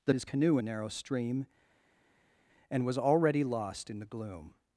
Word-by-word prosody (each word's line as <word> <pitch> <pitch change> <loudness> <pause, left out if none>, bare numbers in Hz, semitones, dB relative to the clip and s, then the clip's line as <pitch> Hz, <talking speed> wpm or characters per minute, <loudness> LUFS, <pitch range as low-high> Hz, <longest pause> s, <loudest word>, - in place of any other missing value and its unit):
The 140 - +6
his 130 -2 +4
canoe 150 +1 +3
narrow 110 -1 -5
stream, 125 +5 -3 1.2
and 130 -2 0
was 125 +1 -1
already 145 +1 +5
lost 110 -7 -4
in 110 -2 -9
the 105 - -10
gloom. 105 -7 -11
125 Hz, 150 wpm, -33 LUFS, 110-140 Hz, 1.2 s, The